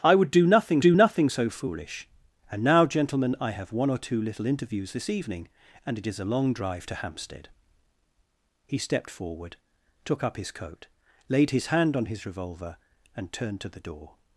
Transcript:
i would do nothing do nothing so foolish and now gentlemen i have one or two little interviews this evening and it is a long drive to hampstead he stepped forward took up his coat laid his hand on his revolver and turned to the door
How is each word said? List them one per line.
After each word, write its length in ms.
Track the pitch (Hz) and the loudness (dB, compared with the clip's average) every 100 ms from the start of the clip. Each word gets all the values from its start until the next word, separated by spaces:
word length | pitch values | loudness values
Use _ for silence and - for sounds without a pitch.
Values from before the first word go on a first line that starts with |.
i 120 | 156 | 6
would 160 | 190 170 | 6 6
do 160 | 175 175 | 6 6
nothing 340 | 214 - 151 | 6 4 4
do 160 | 175 | 6
nothing 340 | 175 220 - 143 | 8 6 4 0
so 220 | - 117 | 2 -2
foolish 580 | - 135 80 - - - _ _ _ _ | -4 -8 -8 -10 -14 -16 _ _ _ _
and 140 | 104 | -2
now 220 | 123 165 160 | 4 6 6
gentlemen 500 | 156 143 135 127 127 | 2 0 0 0 -2
i 120 | 123 | -4
have 220 | 101 92 | -6 -6
one 160 | 110 139 | -2 -2
or 80 | 127 | -2
two 240 | - 117 | -2 -2
little 240 | 110 104 110 | -2 -4 -4
interviews 480 | 139 120 104 95 | -2 -4 -6 -6
this 160 | 123 - | -8 -4
evening 400 | 208 139 87 82 _ _ - - | -4 -4 -8 -10 _ _ -14 -8
and 120 | 113 | -6
it 100 | 104 | -6
is 120 | 98 | -6
a 60 | 98 | -2
long 280 | 123 135 | 0 0
drive 320 | 117 95 90 - | -2 -4 -6 -8
to 100 | - | -8
hampstead 540 | 82 78 - - 69 _ _ _ _ _ _ _ _ _ _ _ _ | -8 -10 -14 -16 -18 _ _ _ _ _ _ _ _ _ _ _ _
he 120 | 139 | -8
stepped 320 | - 131 - | -4 -4 -6
forward 480 | - 87 82 85 - _ _ _ _ - | -12 -10 -10 -14 -18 _ _ _ _ -6
took 180 | 143 | -4
up 140 | 123 - | -4 -6
his 140 | 95 | -12
coat 360 | - 78 85 - _ _ _ _ | -10 -14 -14 -20 _ _ _ _
laid 220 | 131 147 | 2 4
his 160 | 127 - | 2 0
hand 320 | 160 165 139 | 0 2 0
on 80 | 107 | -4
his 200 | 107 104 | -6 -10
revolver 520 | 92 90 85 87 85 _ _ _ | -10 -10 -10 -12 -14 _ _ _
and 160 | - 92 | -12 -10
turned 300 | - 117 101 | -8 -8 -8
to 80 | 95 | -10
the 120 | 87 | -12
door 320 | 87 76 80 _ _ | -14 -14 -16 _ _